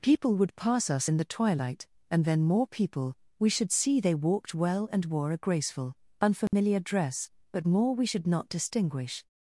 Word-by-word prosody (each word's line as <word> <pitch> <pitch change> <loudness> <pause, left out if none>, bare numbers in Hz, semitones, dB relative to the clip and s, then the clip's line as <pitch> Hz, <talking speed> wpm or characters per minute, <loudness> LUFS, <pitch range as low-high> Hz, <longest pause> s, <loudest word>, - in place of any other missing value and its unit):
People 275 -3 +4
would 195 -2 +1
pass 235 -2 +1
us 140 +2 +1
in 155 - +3
the 160 - 0
twilight, 155 - -2 0.2
and 165 -1 +4
then 160 0 +2
more 210 +11 +3
people; 135 - -3 0.2
we 215 0 +4
should 205 -2 0
see 275 -1 +4
they 180 -6 +2
walked 170 +5 -1
well 180 +6 0
and 190 -4 0
wore 155 -1 -2
a 165 - -2
graceful, 145 -7 -2 0.3
unfamiliar 205 0 +2
dress, 170 -8 -2 0.2
but 180 -3 -4
more 225 +9 +3
we 250 0 +1
should 215 -6 -2
not 170 -2 0
distinguish. 160 - -3
180 Hz, 185 wpm, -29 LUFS, 160-215 Hz, 0.3 s, People